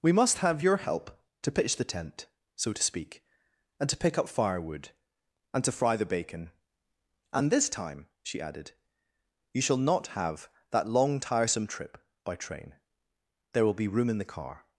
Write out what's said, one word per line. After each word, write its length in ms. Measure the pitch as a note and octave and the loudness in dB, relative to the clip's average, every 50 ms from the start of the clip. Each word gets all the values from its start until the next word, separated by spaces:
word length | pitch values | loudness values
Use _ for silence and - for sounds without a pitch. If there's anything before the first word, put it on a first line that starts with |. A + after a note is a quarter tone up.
We 100 | - D#3+ | 6 6
must 280 | F3 G#3 B3+ A#3+ - - | 6 6 6 4 4 2
have 240 | - E3+ E3 D3 | 2 2 2 4
your 160 | D3+ F#3 G3 | 4 4 2
help 480 | G3 - - D#3 E3+ - - - _ _ _ _ _ | 2 0 -2 -2 -4 -4 -10 -20 _ _ _ _ _
to 80 | - C#3 | -4 0
pitch 260 | - - - A2 - | 0 0 0 0 0
the 80 | - B2 | -2 -2
tent, 420 | - - F2 E2 E2 - - - _ _ _ _ _ _ | -4 -4 -6 -6 -8 -12 -16 -20 _ _ _ _ _ _
so 180 | - - A#2 | -4 -4 -4
to 100 | G#2 - | -2 -2
speak, 400 | - - - F2+ D2+ - - - _ _ _ _ _ _ _ _ _ _ _ _ | -2 -2 -2 -6 -8 -8 -14 -20 _ _ _ _ _ _ _ _ _ _ _ _
and 80 | C#3+ C#3 | -4 -4
to 80 | - | -2
pick 200 | - - E3+ - | 0 0 0 2
up 120 | E3 - | 0 -4
firewood, 640 | - - - A2 G2 F#2 F2+ E2 D#2+ D2+ D2 - - _ _ _ _ _ _ _ _ _ _ _ _ | -2 0 0 2 2 0 -2 -4 -6 -8 -10 -12 -16 _ _ _ _ _ _ _ _ _ _ _ _
and 120 | - B2+ B2+ | -4 -2 0
to 60 | C3+ | -2
fry 260 | - - B2+ A#2 A2+ | 0 2 2 2 2
the 80 | G#2 G#2 | 2 0
bacon.... 460 | E2+ F#2 F2 E2+ - - E2 E2+ E2 _ _ _ _ _ _ _ _ _ _ _ _ _ _ _ _ | 0 0 -2 -2 -6 -10 -12 -12 -12 _ _ _ _ _ _ _ _ _ _ _ _ _ _ _ _
And 180 | - C#3 C#3 D3 | 0 2 2 4
this 180 | A3+ C#4+ C4+ - | 4 2 2 0
time," 380 | - - - D#2 C#2+ C#2+ D2+ _ _ _ | -4 -6 -8 -8 -10 -12 -16 _ _ _
she 180 | _ - - - | _ -10 -8 -8
added, 320 | D#2 D#2 D2 D2 D#2 - _ _ _ _ _ _ _ _ _ _ _ _ _ _ _ _ | -8 -8 -8 -10 -14 -14 _ _ _ _ _ _ _ _ _ _ _ _ _ _ _ _
"you 80 | _ B2+ | _ -2
shall 160 | C3 - C#3 | 2 2 2
not 320 | B2+ C3 D3 F3+ F#3+ - - | 2 4 2 2 2 -2 -6
have 400 | - G2+ F2+ E2 D#2+ - - - _ _ _ _ | -4 -2 -2 -2 -4 -6 -12 -20 _ _ _ _
that 160 | - G#2+ - | 0 0 0
long 340 | G#2+ A2+ B2+ C3 C#3 C#3+ C3+ | 4 4 4 4 4 2 -2
tiresome 480 | - - B2+ A#2 A#2 A2+ - A2+ G#2+ | -2 0 2 2 2 2 2 0 -2
trip 320 | G#2 - - D2+ - - - _ _ _ _ _ | -4 -6 -10 -10 -12 -14 -20 _ _ _ _ _
by 120 | - F2+ | -6 -6
train. 380 | - - - - - D2 C#2+ D2 _ _ _ _ _ _ _ _ _ _ _ _ _ _ _ | -6 -8 -10 -10 -12 -12 -16 -18 _ _ _ _ _ _ _ _ _ _ _ _ _ _ _
There 120 | - A#2+ A2 | 2 4 4
will 100 | G#2+ G2+ | 4 4
be 140 | G#2 A2 G2+ | 2 -2 0
room 220 | F#2+ A#2 B2 A#2+ | 2 2 2 2
in 80 | A2 G#2 | 0 -2
the 60 | F#2+ | -4
car." 400 | - - E2 C#2+ B1+ - - _ _ _ | -6 -8 -10 -10 -10 -12 -14 _ _ _